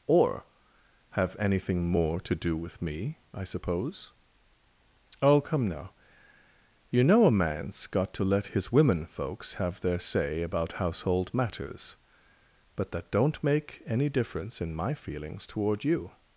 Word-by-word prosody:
"Or - - +4 0.7
have 95 - -1
anything 95 -3 0
more 85 -1 +1
to - - -2
do 85 -2 -1
with 85 +2 -9
me, 85 - -5 0.2
I 95 - -7
suppose?" 90 -1 -4 1.1
"Oh, 145 +1 +8
come 140 -5 0
now! 80 -5 -7 1.0
You 125 +1 +5
know 215 - +8
a - - +8
man's 80 -7 0
got 95 +2 -1
to 100 - -1
let 100 +1 +2
his 95 +2 -2
women 120 - +5
folks - - -5
have 90 +1 -3
their 90 -1 0
say 80 -2 +1
about 85 0 -2
household 90 +1 -1
matters, 125 -5 -3 0.8
but - - -4
that - - -7
don't 145 +4 +2
make 150 +1 0
any 130 +6 +1
difference 120 -6 -3
in 80 -2 -4
my 90 - -2
feelings 75 - -9
toward 105 0 -2
you." 165 +3 0
95 Hz, 145 wpm, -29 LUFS, 85-125 Hz, 1.1 s, Oh